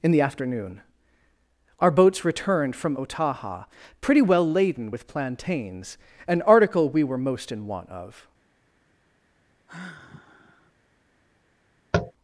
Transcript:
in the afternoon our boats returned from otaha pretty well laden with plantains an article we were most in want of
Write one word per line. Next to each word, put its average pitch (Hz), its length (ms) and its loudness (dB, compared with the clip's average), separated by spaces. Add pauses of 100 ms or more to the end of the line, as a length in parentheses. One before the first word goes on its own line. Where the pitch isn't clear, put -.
in 165 60 4
the 156 120 6
afternoon 127 600 -4 (960)
our 180 120 4
boats 185 340 4
returned 160 500 -2
from 147 220 -4
otaha 123 720 -6 (360)
pretty 285 200 4
well 180 280 4
laden 156 440 -2
with 117 180 -12
plantains 127 880 -8 (320)
an 175 140 0
article 208 480 6
we 156 120 2
were 131 160 -2
most 131 320 -6
in 107 160 -10
want 95 220 -10
of 92 400 -16 (4000)